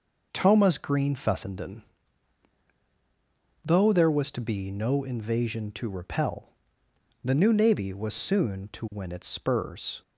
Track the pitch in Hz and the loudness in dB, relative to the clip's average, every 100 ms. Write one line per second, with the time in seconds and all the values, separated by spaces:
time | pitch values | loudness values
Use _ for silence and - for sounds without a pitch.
0 | _ _ _ - 185 214 196 - - 143 | _ _ _ 2 4 6 6 2 0 0
1 | 139 135 - 98 - 95 82 110 _ _ | 0 0 0 -2 -4 -6 -8 -10 _ _
2 | _ _ _ _ _ _ _ _ _ _ | _ _ _ _ _ _ _ _ _ _
3 | _ _ _ _ _ _ 147 175 214 180 | _ _ _ _ _ _ 2 4 6 6
4 | 165 147 143 - 117 101 98 98 113 139 | 4 4 -2 -4 -4 -4 -4 -4 0 0
5 | 135 120 107 117 117 113 104 - 117 95 | -2 -6 -2 0 0 -4 -6 -6 -6 -6
6 | 90 - 139 - - _ _ _ _ _ | -6 -2 -2 -4 -16 _ _ _ _ _
7 | _ _ 120 135 208 214 226 147 98 95 | _ _ -2 2 4 4 4 2 -2 -4
8 | 110 - - 202 120 95 98 - 110 104 | -4 -4 0 0 0 -2 -8 -8 -8 -6
9 | 90 87 - - - 120 - 90 - - | -6 -8 -8 -4 0 0 -2 -8 -10 -10
10 | _ | _